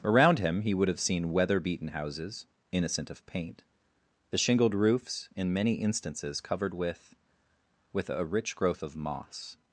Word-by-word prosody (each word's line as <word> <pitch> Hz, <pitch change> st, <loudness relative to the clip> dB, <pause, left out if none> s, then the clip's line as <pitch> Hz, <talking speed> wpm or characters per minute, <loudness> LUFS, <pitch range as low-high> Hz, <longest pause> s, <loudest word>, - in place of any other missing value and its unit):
Around 135 Hz, +10 st, +8 dB
him 85 Hz, +2 st, 0 dB
he 105 Hz, -2 st, 0 dB
would 95 Hz, +1 st, +3 dB
have 90 Hz, -, 0 dB
seen 85 Hz, -3 st, +1 dB
weather 90 Hz, +3 st, +3 dB
beaten 85 Hz, -4 st, -4 dB
houses, 75 Hz, 0 st, -7 dB, 0.2 s
innocent 90 Hz, -3 st, -1 dB
of -, -, -15 dB
paint, 85 Hz, -3 st, -8 dB, 0.7 s
the -, -, -2 dB
shingled 120 Hz, -3 st, +5 dB
roofs 110 Hz, +5 st, +1 dB
in 95 Hz, -2 st, -1 dB
many 105 Hz, +4 st, +2 dB
instances 80 Hz, -9 st, -2 dB
covered 100 Hz, -2 st, -3 dB
with 85 Hz, -1 st, -5 dB, 0.8 s
with -, -, -3 dB
a 90 Hz, -, -2 dB
rich 110 Hz, +8 st, -2 dB
growth 90 Hz, -3 st, 0 dB
of 75 Hz, -2 st, -8 dB
moss. 75 Hz, -2 st, -8 dB
90 Hz, 160 wpm, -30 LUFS, 80-105 Hz, 0.8 s, Around